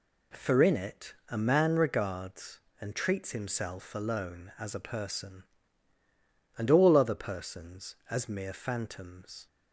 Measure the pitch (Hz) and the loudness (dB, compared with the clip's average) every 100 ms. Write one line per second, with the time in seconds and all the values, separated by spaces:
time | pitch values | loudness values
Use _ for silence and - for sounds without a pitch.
0 | _ _ _ - - 131 180 117 98 - | _ _ _ -8 2 6 6 4 -2 -10
1 | - - - 110 110 143 160 165 156 120 | -18 -18 -6 -2 2 4 4 4 2 2
2 | 98 92 92 - - - _ _ 104 - | 0 -4 -8 -12 -16 -18 _ _ -8 -4
3 | - 190 - 117 101 - 90 92 - 107 | -2 -2 -2 -6 -6 -6 -6 -8 -8 -6
4 | 107 110 90 87 90 - 107 98 - 113 | -2 -2 -4 -8 -16 -10 -8 -8 -6 -6
5 | 101 - 95 95 - _ _ _ _ _ | -6 -8 -10 -16 -20 _ _ _ _ _
6 | _ _ _ _ _ - 113 160 185 147 | _ _ _ _ _ -4 6 8 10 8
7 | 117 104 - 90 - 90 85 92 - - | 6 -2 -6 -8 -8 -12 -14 -14 -16 -18
8 | - 117 117 98 95 - - 123 110 - | -6 -6 -4 -6 -6 -8 -6 -6 -6 -10
9 | 90 90 - - - _ _ | -14 -16 -18 -20 -20 _ _